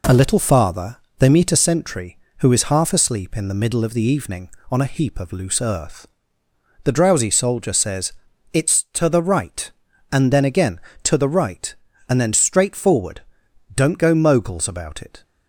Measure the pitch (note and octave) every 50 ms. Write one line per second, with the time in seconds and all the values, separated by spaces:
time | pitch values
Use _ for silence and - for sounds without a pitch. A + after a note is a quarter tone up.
0 | - - B2+ B2 C3+ - - G3 - - C#3+ B2+ A2 F#2 F2 F#2 F2+ G#2+ A#2+ _
1 | _ _ _ _ C3+ C3 C#3+ E3+ F3 - F3 - - E3+ E3 E3 - - - F#2+
2 | F2+ F2+ - _ _ _ _ - - C3 B2 A#2 - - D3 D3+ E3 - - E3
3 | - - B2 G#2 F#2 - - A#2 G2+ G2 F#2+ G2+ A2 A2+ A#2 A#2 A2 A2 A2+ A#2+
4 | A2 A#2+ C#3+ D3 - - F#2 F2+ F#2 - - - - - D#3+ D3 C#3 B2 - -
5 | D#3 A2+ - - F#2 - - F#2 F#2+ F#2 - - B2 A2+ G2+ E2+ D2+ - - -
6 | - _ _ _ _ _ _ _ _ _ _ _ _ _ _ - - C#3+ A#2+ D3
7 | F3 F#3+ F#3 C#3+ A#2 G#2 - - - B2 B2 A#2 - G#2+ F#2+ - - G#2+ F#2+ F#2+
8 | F#2 - - - _ _ _ _ _ _ - E3 D#3 - - - - _ _ -
9 | E3 E3 D#3+ E3+ E3+ F#3 G3 D#3 F#2 - _ - - - _ _ _ _ _ _
10 | _ _ - C3+ C3+ B2+ C#3 C#3+ C#3 C#3 B2+ F#3+ F3 A#2 F2 - - - - -
11 | _ - E3 C#3 C#3 C#3 D#3 F#3+ D#3 G2+ F2+ _ - - - _ _ _ _ _
12 | - - B2+ B2+ A#2+ A2 G#2+ - - - - F#3 F#3+ G3+ - - - G3 E3+ A#2+
13 | F#2 D#2+ - - - - _ _ _ _ _ _ _ _ G2 - C3+ D3 F#3+ -
14 | E3 E3 E3 D#3+ D#3 D#3 C#3+ A#2+ G2 G#2+ F#2 E2 - - F2 F2+ E2 D#2 - -
15 | - - - - _ _ _ _ _